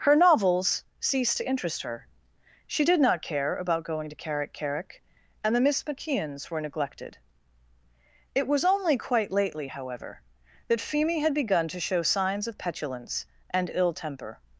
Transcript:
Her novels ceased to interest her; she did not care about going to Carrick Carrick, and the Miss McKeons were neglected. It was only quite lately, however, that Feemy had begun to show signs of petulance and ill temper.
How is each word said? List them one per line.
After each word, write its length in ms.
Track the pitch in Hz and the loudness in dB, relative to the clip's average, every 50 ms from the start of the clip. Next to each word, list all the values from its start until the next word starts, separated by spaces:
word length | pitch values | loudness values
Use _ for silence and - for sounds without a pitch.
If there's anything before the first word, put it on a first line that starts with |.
| - | 6
Her 120 | 285 294 | 6 6
novels 680 | 302 349 359 330 226 202 185 180 180 185 - - - _ _ _ _ | 8 8 8 8 8 6 4 4 4 2 0 -2 -2 _ _ _ _
ceased 380 | - - - 262 247 - - | -4 -2 0 0 0 0 -2
to 120 | - - | -2 -2
interest 340 | - 262 254 - 165 - - | -2 -2 0 -2 -4 -4 -4
her; 260 | - 123 117 117 - _ _ _ _ _ _ _ _ _ _ _ _ | -6 -8 -8 -8 -10 _ _ _ _ _ _ _ _ _ _ _ _
she 200 | - - - 294 | -8 0 2 4
did 160 | 302 359 311 | 4 6 6
not 200 | 285 233 180 170 | 4 4 4 0
care 360 | - - 156 143 139 147 175 | -2 -4 -2 -2 0 0 -2
about 260 | 196 185 180 170 165 156 | -2 0 0 -2 -2 0
going 240 | - 160 156 156 | -4 -4 -4 -4
to 80 | 156 147 | -8 -10
Carrick 380 | - - 160 151 147 147 - - | -8 -6 -4 -2 -2 -4 -6 -6
Carrick, 500 | - 151 143 143 156 - _ - - _ _ _ _ _ _ _ _ - | -6 -4 -4 -4 -4 -6 _ -18 -20 _ _ _ _ _ _ _ _ -2
and 100 | 214 226 | 0 2
the 60 | 240 | 2
Miss 240 | 254 285 277 - - | 2 2 0 0 -4
McKeons 680 | 302 277 - - 320 285 214 160 147 139 143 - - | -6 -8 -8 -6 -4 -2 -2 -2 -4 -6 -10 -8 -6
were 120 | 170 156 | -6 -4
neglected. 560 | 151 147 - 156 147 - - - - - - - _ _ _ _ _ _ _ _ _ _ _ _ _ _ _ _ _ _ _ _ _ _ _ | -4 -4 -2 -4 -4 -4 -4 -14 -14 -14 -14 -18 _ _ _ _ _ _ _ _ _ _ _ _ _ _ _ _ _ _ _ _ _ _ _
It 140 | 277 277 | -2 0
was 160 | 240 294 277 302 | 2 0 2 4
only 320 | 359 392 403 392 349 285 | 2 2 2 2 2 0
quite 340 | 226 - - 254 226 208 - | 0 0 0 0 0 0 2
lately, 380 | 185 202 202 185 - 156 143 | 0 0 0 0 -2 -6 -8
however, 560 | 135 - 143 131 127 123 123 123 101 104 - _ _ _ _ _ _ - - _ _ | -8 -8 -8 -8 -8 -8 -8 -10 -14 -14 -16 _ _ _ _ _ _ -20 -20 _ _
that 140 | 233 226 | -2 -2
Feemy 380 | - - - 294 302 320 339 320 | 0 -2 0 0 2 2 0 2
had 120 | 294 311 | 0 2
begun 380 | 277 302 262 202 196 170 165 160 | 2 0 0 2 2 2 2 0
to 100 | - 180 | -4 -6
show 220 | - - 190 175 | -4 0 0 0
signs 440 | 165 - - 196 190 190 196 208 196 | 0 0 0 0 0 0 -2 -2 -6
of 120 | 233 220 - | -8 -8 -6
petulance 640 | - 180 156 - 156 135 127 123 120 - - - - _ _ - _ _ | -6 -6 -4 -4 -6 -6 -6 -6 -8 -8 -8 -8 -8 _ _ -20 _ _
and 200 | - 185 180 170 | -2 0 0 0
ill 220 | - 175 185 175 165 | 0 2 2 2 0
temper. 480 | - - 151 143 - 131 107 110 - _ _ - | -2 -8 -8 -8 -6 -10 -12 -12 -14 _ _ -20